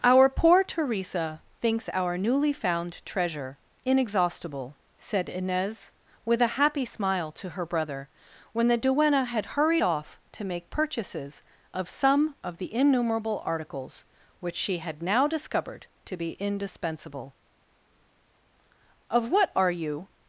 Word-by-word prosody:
"Our 260 +2 +9
poor 335 +7 +6
Teresa 190 - -3 0.2
thinks 225 -1 0
our 180 -1 -1
newly 270 +9 +2
found 175 -8 -3
treasure 150 -7 -3 0.3
inexhaustible," 175 - 0 0.2
said 195 -4 -2
Inez 185 +3 -3 0.3
with 235 +1 +2
a 235 0 +3
happy 290 -1 +3
smile 190 -9 -2
to 185 - -9
her 175 0 -5
brother, 155 -5 -3 0.4
when 235 +1 +3
the 240 - +5
duenna 270 +2 +4
had 235 0 -4
hurried 320 +3 +4
off 155 -4 -1
to - - -9
make 175 -3 -5
purchases 230 - -4 0.3
of 185 -1 -4
some 285 +2 +3
of 170 - -7
the 190 +4 -7
innumerable 230 -5 +2
articles 155 -5 -5 0.4
which 175 -1 -5
she 185 -3 0
had 160 -1 -7
now 230 - +3
discovered 315 -1 -4 0.2
to 185 - -6
be 165 -1 -4
indispensable. 165 -9 -5 1.7
"Of 235 0 +1
what 400 -1 +4
are 185 -1 +4
you 160 0 -5
195 Hz, 135 wpm, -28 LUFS, 170-255 Hz, 1.7 s, Our